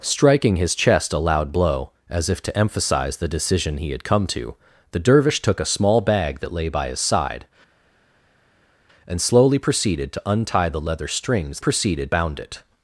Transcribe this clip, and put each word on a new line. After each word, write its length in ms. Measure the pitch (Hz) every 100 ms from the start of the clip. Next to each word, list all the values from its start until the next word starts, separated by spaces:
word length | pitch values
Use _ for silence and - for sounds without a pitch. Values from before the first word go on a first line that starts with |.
Striking 540 | - - 143 139 120
his 180 | 87 87
chest 400 | - - 92 -
a 60 | 76
loud 320 | 82 78 73
blow, 400 | 87 87 67 - _ _
as 180 | 87 85
if 140 | 92
to 180 | - 101
emphasize 600 | 107 - - 71 67 -
the 100 | 82
decision 500 | 78 - 92 80 73
he 140 | 78
had 140 | 65 -
come 200 | 107 95
to, 280 | - 57 - _ _ _
the 80 | -
Dervish 420 | 85 143 139 -
took 180 | - 95
a 60 | -
small 340 | - 101 113
bag 400 | 104 104 78 73
that 140 | -
lay 160 | 85 82
by 180 | 73 65
his 120 | 65
side, 460 | - 101 69 57 - _ _ _ _ _ _ _ _ _ _ _ _ _ _ _ -
and 140 | 87
slowly 360 | - 120 135 139
proceeded 540 | - - 110 82 69
to 180 | - -
untie 380 | 107 117 98 85
the 120 | 78
leather 280 | 80 80 73
strings 520 | - - 113 73 69
proceeded 540 | - - 107 76 69
bound 320 | 87 82 71
it. 220 | - - _ _